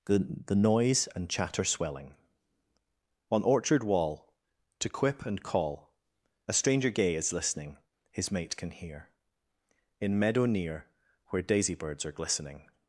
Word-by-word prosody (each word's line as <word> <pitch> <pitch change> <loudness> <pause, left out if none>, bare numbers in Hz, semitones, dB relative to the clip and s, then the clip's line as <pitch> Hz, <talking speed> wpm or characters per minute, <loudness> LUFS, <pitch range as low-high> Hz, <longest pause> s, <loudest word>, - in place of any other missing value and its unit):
The 100 -2 +2 0.2
the 100 - 0
noise 115 +5 +5
and 90 -1 -8
chatter - - -1
swelling. 70 0 -2 1.1
On 110 -1 +2
orchard 140 +2 +4
wall, 85 -7 -1 0.5
To - - -1
quip 135 -1 -1
and 100 -3 -5
call, 75 -2 -3 0.5
A - - -3
stranger 135 -1 +4
gay 90 -6 +1
is 80 - 0
listening; 75 -2 -3 0.3
His - - -4
mate 85 -2 -3
can 85 - -8
hear 80 -4 -15 0.9
In 100 0 0
meadow 115 +4 +3
near, 85 -9 -2 0.4
Where 90 - -2
daisy 100 -1 +2
birds 75 -3 -7
are - - -8
glistening. 75 0 -3
95 Hz, 140 wpm, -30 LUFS, 80-110 Hz, 1.1 s, noise